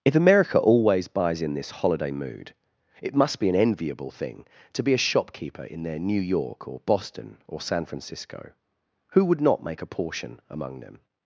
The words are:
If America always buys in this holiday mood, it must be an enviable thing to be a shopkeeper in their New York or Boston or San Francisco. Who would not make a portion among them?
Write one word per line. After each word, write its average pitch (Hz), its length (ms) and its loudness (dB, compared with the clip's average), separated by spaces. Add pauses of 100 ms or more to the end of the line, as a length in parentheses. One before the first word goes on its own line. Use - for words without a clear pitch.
If 139 120 4
America 180 420 6
always 107 500 4
buys 85 360 -2
in 76 100 -4
this 71 160 -6
holiday 78 400 -2
mood, 65 440 -10 (500)
it - 100 0
must 139 260 2
be 101 100 2
an 90 60 2
enviable 80 540 0
thing 62 360 -10 (280)
to - 80 -4
be 131 120 2
a 127 40 2
shopkeeper - 680 -4
in 82 200 -10
their 80 160 -6
New 101 200 0
York 87 480 -4
or 65 200 -12
Boston 92 500 -4 (100)
or - 140 -10
San 85 240 -4
Francisco. - 680 -14 (560)
Who 196 160 6
would 170 160 2
not 143 220 4
make 82 160 -8
a 82 60 -10
portion 78 540 -8 (100)
among 67 300 -10
them? 53 220 -18 (240)